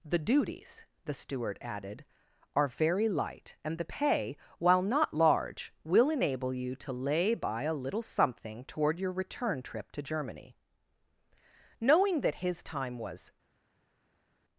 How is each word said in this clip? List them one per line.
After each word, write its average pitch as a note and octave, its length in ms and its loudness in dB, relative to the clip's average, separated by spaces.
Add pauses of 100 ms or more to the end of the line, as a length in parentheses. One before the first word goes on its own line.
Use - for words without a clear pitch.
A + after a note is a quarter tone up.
"The E3+ 160 0
duties," G3 640 0 (200)
the D3 80 -4
steward A#2 480 -2
added, G#2 440 -8 (500)
"are D3 120 4
very E3+ 400 2
light C#3+ 560 -4
and D#3+ 140 -2
the E3+ 80 -4
pay, D3+ 500 0 (220)
while F3+ 240 4
not A#3 320 0
large, C#3 720 2
will A3 260 4
enable C3 460 0
you B2+ 220 -4
to - 140 -6
lay D3+ 440 0
by A#2 280 -4
a D#3 160 -2
little C#3 220 -4
something B2 640 0
toward D#3 340 0
your F#3 120 -2
return F3+ 500 -4
trip - 300 -10
to D3 120 -8
Germany." B2+ 520 -6 (1200)
Knowing E4+ 420 4
that F3 240 0
his F3+ 200 0
time C3 340 -6
was F#2 360 -6 (1300)